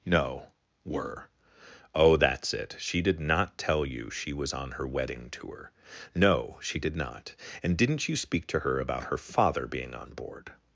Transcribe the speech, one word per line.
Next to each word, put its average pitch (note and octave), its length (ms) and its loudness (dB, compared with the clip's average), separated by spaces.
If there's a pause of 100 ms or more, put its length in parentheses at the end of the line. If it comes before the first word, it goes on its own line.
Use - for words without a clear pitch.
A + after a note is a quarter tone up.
"No, C2+ 420 2 (360)
were." - 460 -6 (640)
"Oh, D#2+ 240 10
that's C#2 360 2
it. - 260 -6
She - 220 -2
did F2 180 2
not D#2+ 380 0
tell D2+ 280 2
you B1 240 -8
she - 240 -8
was C#2+ 200 -4
on C2+ 180 -6
her C#2 160 -6
wedding C2 420 -4
tour?" - 420 -14 (440)
"No, F2 460 4
she - 180 -6
did D#2 160 -2
not." C2 400 -6 (260)
"And F2 160 2
didn't - 300 2
you E3 80 -2
speak - 320 -2
to - 120 -2
her C2+ 200 0
about C2 260 -4
her - 120 -2
father E2 500 2
being B1+ 260 -8
on - 200 -14
board?" - 400 -12 (220)